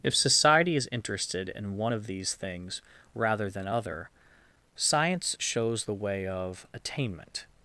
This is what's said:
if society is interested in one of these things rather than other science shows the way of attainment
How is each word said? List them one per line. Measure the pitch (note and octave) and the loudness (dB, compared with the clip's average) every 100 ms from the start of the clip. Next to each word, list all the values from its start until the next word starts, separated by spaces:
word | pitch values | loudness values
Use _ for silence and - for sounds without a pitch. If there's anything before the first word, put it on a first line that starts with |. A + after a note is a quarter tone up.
if | C3+ | 2
society | - C#3 - D3+ D#3 F3 | 2 4 6 8 6 6
is | D3+ A#2+ | 2 0
interested | A#2+ - G2+ - F2+ F#2 | -4 -4 -4 -4 -4 -4
in | - G#2 G2 | -6 -6 -2
one | A2+ | 0
of | A2+ G#2+ | -2 -4
these | F#2+ F#2 | -4 -4
things | - F#2+ F2+ F2+ - - - - | -6 -6 -8 -8 -10 -12 -20 -14
rather | A2+ A2+ G#2+ G2+ | -2 2 2 0
than | G2 F#2+ | -2 -2
other | A#2 G#2+ D#2+ E2+ _ - - - _ _ - | -2 -2 -8 -10 _ -20 -20 -20 _ _ -2
science | - D3+ E3 F3+ - - | 2 4 4 0 -2 -4
shows | - A#2+ A2+ A2+ | -2 2 2 0
the | - | -2
way | G2+ G#2 G2 F#2+ | -2 0 0 -2
of | F#2 F#2 F2+ - | -2 -4 -8 -14
attainment | G#2+ - - B2 F2 - - - _ | -10 -6 -4 -4 -4 -10 -14 -14 _